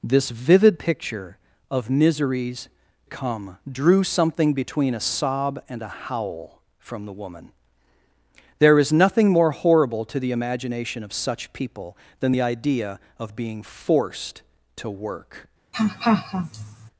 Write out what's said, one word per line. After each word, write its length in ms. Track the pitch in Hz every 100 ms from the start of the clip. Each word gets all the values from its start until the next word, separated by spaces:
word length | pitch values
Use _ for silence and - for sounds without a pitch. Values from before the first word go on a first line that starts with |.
This 280 | 120 135 -
vivid 480 | 117 127 185 214 175
picture 580 | - 151 - 107 90 - _ _ _
of 200 | 131 110
miseries 800 | 135 156 147 139 127 123 123 - _ _ _
come 540 | _ - 131 113 98 90 -
drew 340 | 131 151 190
something 500 | 185 - 165 - 151
between 400 | 135 127 - 135
a 60 | 117
sob 640 | - - 139 135 139 135 -
and 140 | 120
a 80 | 107
howl 720 | - - 123 104 82 82 _ _ _
from 260 | - 110 104
the 60 |
woman. 380 | 98 98 85 73 _ _ _ _ _ _ _ _ _ _ _
There 200 | 151 151
is 140 | 135
nothing 360 | 156 190 226 208
more 220 | 170 165
horrible 540 | 139 170 165 131 113 113
to 140 | 139
the 120 | 127
imagination 720 | 120 120 123 123 120 117 120
of 80 | 104
such 400 | - - 117 -
people 460 | - 131 - 87 - _ _
than 100 | 131
the 140 | 127
idea 560 | 123 120 143 131 104 98 _ _
of 160 | 110
being 280 | 107 113 107
forced 800 | - - - 156 104 - - - _ _ _ -
to 140 | 113
work. 580 | 98 104 87 _ - - _ _ - 214 - 233 196 - 185 170 - - - -